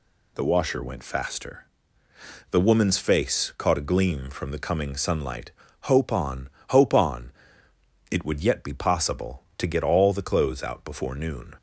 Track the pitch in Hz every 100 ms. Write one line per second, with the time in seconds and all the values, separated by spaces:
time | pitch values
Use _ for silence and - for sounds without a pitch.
0 | _ _ _ - 69 87 78 64 62 64
1 | - 69 64 - - - _ _ _ _
2 | _ _ - - _ 90 98 113 101 92
3 | - 90 65 - - - 90 73 71 92
4 | 95 73 65 - 71 71 - 80 71 69
5 | - 80 67 60 55 _ - _ - 135
6 | 131 107 71 65 64 _ - 131 131 127
7 | 80 60 60 _ - _ _ _ _ _
8 | _ 90 76 73 98 - - 69 90 85
9 | - 71 57 64 _ - 87 82 73 87
10 | 98 98 - 90 71 - 58 60 - 73
11 | 64 67 80 67 50 -